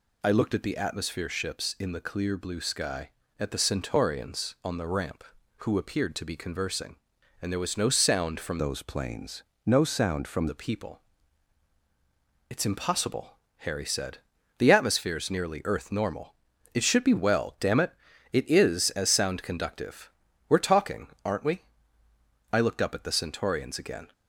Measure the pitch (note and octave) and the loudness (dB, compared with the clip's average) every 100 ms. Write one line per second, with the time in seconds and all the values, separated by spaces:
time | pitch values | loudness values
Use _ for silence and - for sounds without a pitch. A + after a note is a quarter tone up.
0 | _ _ G#2 G#2+ A2 G#2+ G#2+ - G2+ - | _ _ 4 4 2 -2 -2 -2 -4 -4
1 | - - E2 - D#2+ - - - F#2+ E2+ | -6 -6 -6 -4 -6 -6 -8 -4 -6 -6
2 | - G2+ G2+ F#2+ F#2 F2 - - D2+ C2+ | -6 -2 0 -2 -4 -6 -6 -6 -6 -6
3 | - _ _ _ G#2+ - - G2 - D3 | -10 _ _ _ -6 0 0 0 0 2
4 | G2+ C#2+ A1+ - - - F#2 F2 E2 F#2+ | 2 -2 -8 -8 -8 -8 -8 -6 -2 -2
5 | E2 - - - _ _ - G2 - D#3 | -4 -10 -20 -20 _ _ 0 0 0 -4
6 | F#2 - D#2+ E2+ F2+ E2+ F#2+ - - - | -4 -4 -8 -8 -6 -4 -4 -4 -8 -16
7 | _ _ _ _ F2 F2+ F2+ - A2 - | _ _ _ _ -4 -4 -2 0 2 4
8 | - G2 E2 D#2 - E2+ D2 C2 - D2+ | 4 4 0 -4 -4 -2 -2 -2 -6 -6
9 | B1+ A1+ - - _ _ - C3 D#3 - | -4 -6 -10 -14 _ _ 4 4 4 2
10 | G#2 D2+ C2 - E2 - - G#2+ - - | 0 0 -2 -2 -2 -4 -6 -6 -8 -16
11 | _ _ _ _ _ _ _ _ _ _ | _ _ _ _ _ _ _ _ _ _
12 | _ _ _ _ _ - G#2+ G2 - F3+ | _ _ _ _ _ -4 -2 0 0 0
13 | - - - _ _ _ - D2 C#2 - | -2 -6 -12 _ _ _ -6 -6 -4 -4
14 | C2+ - _ _ _ _ B2 G#3 B2 - | -6 -12 _ _ _ _ 8 8 6 -2
15 | F#2+ D#2+ - F#2+ E2+ D#2 - F#2 - G2+ | -2 -4 -4 -4 -4 -6 -2 -4 -2 -2
16 | G#2 D#2 - _ _ _ _ A#2+ - B3 | -2 -4 -12 _ _ _ _ 0 4 4
17 | B3+ G#3 G2 F2+ - _ F#2+ A#2+ E3+ _ | 4 4 4 4 2 _ 2 4 2 _
18 | _ - _ B2 C3+ E3 C3+ E2+ - F#2+ | _ -20 _ 0 4 6 6 4 0 0
19 | F#2+ - G2 F#2 - E2+ E2+ - A#1 - | 2 2 2 -2 -6 -4 -4 -6 -10 -10
20 | - _ _ _ _ D#3 - - - - | -20 _ _ _ _ 2 6 4 4 -10
21 | - - - G2+ D3 F3+ _ _ _ _ | -12 -10 -4 -2 -2 -4 _ _ _ _
22 | _ _ _ _ _ A2+ A#2 - F2 - | _ _ _ _ _ 2 2 0 -4 -2
23 | - - D#2+ - G2+ E2 B1+ - D2+ - | -4 -4 -4 -4 -2 -2 -4 -10 -10 -12
24 | - _ | -12 _